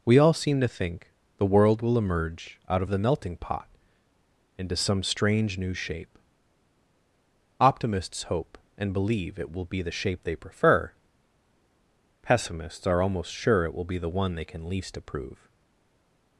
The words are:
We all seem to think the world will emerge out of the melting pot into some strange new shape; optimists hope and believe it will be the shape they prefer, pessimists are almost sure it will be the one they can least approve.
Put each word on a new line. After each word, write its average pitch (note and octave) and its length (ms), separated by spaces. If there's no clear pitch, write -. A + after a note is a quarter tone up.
We A#2 140
all D#3 160
seem C#3+ 280
to B2 60
think - 460
the G2+ 80
world G#2 380
will A#2+ 120
emerge E2+ 720
out F#2 140
of F#2+ 80
the G2 120
melting G2+ 380
pot - 300
into F#2 200
some G2 260
strange G#2 560
new F#2 140
shape; - 440
optimists A#2 680
hope - 320
and G2+ 160
believe F#2+ 480
it C#2+ 100
will F2+ 140
be F#2 180
the E2+ 80
shape F2+ 320
they E2 140
prefer, - 580
pessimists E2+ 640
are F2+ 160
almost F#2+ 320
sure F#2+ 320
it D2 80
will F2 120
be F2+ 120
the E2+ 120
one F#2 260
they D#2 100
can E2 240
least F#2+ 280
approve. - 520